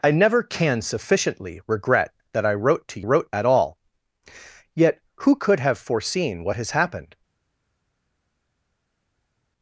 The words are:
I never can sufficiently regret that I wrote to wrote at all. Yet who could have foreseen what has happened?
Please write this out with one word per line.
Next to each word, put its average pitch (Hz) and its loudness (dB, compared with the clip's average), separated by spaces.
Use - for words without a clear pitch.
I 147 4
never 208 4
can 147 -2
sufficiently 101 -4
regret 110 0
that 110 0
I 104 2
wrote 123 0
to - -14
wrote 120 0
at 104 -2
all. 110 2
Yet 160 2
who 277 2
could 202 0
have 127 -2
foreseen 110 -4
what 104 -2
has 117 -6
happened? 156 -4